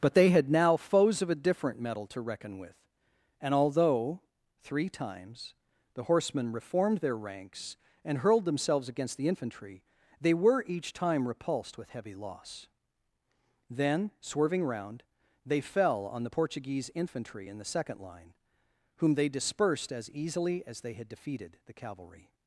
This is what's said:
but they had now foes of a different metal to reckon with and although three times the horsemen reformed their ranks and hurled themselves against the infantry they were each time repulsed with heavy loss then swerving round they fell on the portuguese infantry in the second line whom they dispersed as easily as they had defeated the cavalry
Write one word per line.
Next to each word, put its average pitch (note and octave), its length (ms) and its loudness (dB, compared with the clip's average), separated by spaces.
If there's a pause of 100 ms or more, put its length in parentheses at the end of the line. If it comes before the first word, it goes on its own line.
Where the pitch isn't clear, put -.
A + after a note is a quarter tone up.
but D3 140 2
they F#3 160 10
had D3+ 180 4
now E3 280 6
foes G3+ 440 4
of F3+ 80 -2
a E3+ 60 2
different C#3+ 440 -2
metal A2 280 -6
to - 140 -8
reckon A2 360 -8
with F#2 300 -18 (520)
and C#3 140 0
although C#3+ 680 4 (380)
three D3+ 300 -4
times G2+ 640 -10 (400)
the B2+ 120 -8
horsemen D3+ 460 2
reformed F#3 460 0
their C#3 200 -2
ranks G2 600 -12 (260)
and D3 140 -2
hurled G#3 280 4
themselves C#3+ 440 0
against B2+ 260 -6
the C3+ 120 -2
infantry A2 560 -6 (360)
they E3 140 4
were A3 300 4
each F3 280 -6
time D#3 360 0
repulsed A#2+ 500 -4
with A2 140 -14
heavy G#2+ 240 -12
loss - 520 -14 (1000)
then D3 500 0
swerving D#3+ 440 0
round A2 400 -6 (420)
they C#3+ 160 0
fell C3+ 460 2
on A#2 160 -6
the A#2+ 60 -4
portuguese C3+ 680 -4
infantry A#2 540 -6
in G2+ 100 -12
the G#2 60 -12
second C3+ 360 -6
line F2 340 -16 (640)
whom D#3 180 4
they D3 120 2
dispersed C#3 640 0
as A#2 200 -8
easily E3+ 520 -2
as - 180 -12
they A#2 120 -8
had A2 140 -12
defeated G#2+ 580 -10
the - 80 -20
cavalry F2+ 560 -14 (160)